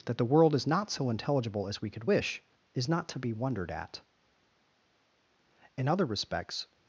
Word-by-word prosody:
That 120 -2 -4
the 125 - +3
world 155 +5 +7
is 135 -3 +2
not 200 +8 +1
so 135 -3 -1
intelligible 115 -4 -1
as 100 0 -6
we 110 - -4
could 110 +2 -4
wish - - +2 0.3
is 130 -2 -1
not 165 +1 0
to 155 - -8
be 125 -3 -3
wondered 115 -6 -3
at. - - -9 1.8
In - - -1
other - - +3
respects - - -3
125 Hz, 175 wpm, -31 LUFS, 110-145 Hz, 1.8 s, world